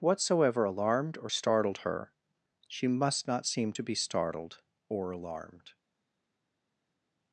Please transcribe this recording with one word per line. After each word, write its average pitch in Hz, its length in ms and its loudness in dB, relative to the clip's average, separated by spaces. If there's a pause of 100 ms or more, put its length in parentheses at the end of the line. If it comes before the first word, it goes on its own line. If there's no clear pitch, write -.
Whatsoever 160 600 4
alarmed 107 560 0
or 113 100 -8
startled 107 520 2
her, - 340 -4 (560)
she - 180 -2
must 135 400 0
not 123 180 -2
seem 110 280 0
to 123 100 -8
be 113 140 -4
startled 82 640 -4 (260)
or 95 220 -4
alarmed. 87 640 -10 (1600)